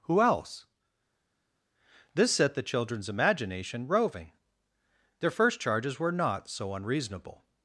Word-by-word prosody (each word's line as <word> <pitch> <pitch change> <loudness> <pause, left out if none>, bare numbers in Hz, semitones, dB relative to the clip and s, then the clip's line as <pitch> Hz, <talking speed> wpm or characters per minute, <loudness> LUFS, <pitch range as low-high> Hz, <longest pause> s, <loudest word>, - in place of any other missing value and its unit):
"Who 175 +4 +3
else?" 240 +2 +2 1.5
This 245 - +5
set 140 - +4
the 135 - -3
children's 120 -5 -4
imagination 100 +2 0
roving. 190 - 0 0.9
Their 170 - +2
first 235 +5 +3
charges 125 - -1
were 170 +1 0
not 170 - -1
so 100 -1 -6
unreasonable. 105 - -5
125 Hz, 120 wpm, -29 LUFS, -, 1.5 s, This